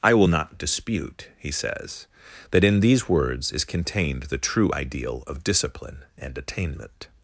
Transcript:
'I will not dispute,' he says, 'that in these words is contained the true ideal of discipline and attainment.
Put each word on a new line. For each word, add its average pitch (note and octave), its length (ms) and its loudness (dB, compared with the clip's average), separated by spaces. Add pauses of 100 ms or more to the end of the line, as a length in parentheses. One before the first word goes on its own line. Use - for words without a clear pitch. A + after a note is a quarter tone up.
'I A2+ 120 6
will G2+ 120 8
not D#2+ 320 0
dispute,' - 680 -6 (100)
he C#2+ 140 -8
says, - 540 -10 (460)
'that F#2 120 6
in G2+ 160 6
these A#2 280 4
words B1+ 440 0
is - 120 -4
contained E2 600 -4
the C#2 140 -6
true - 360 2
ideal C2 540 -6
of - 180 -10
discipline - 560 -4 (180)
and C2 200 -12
attainment. - 720 -8 (160)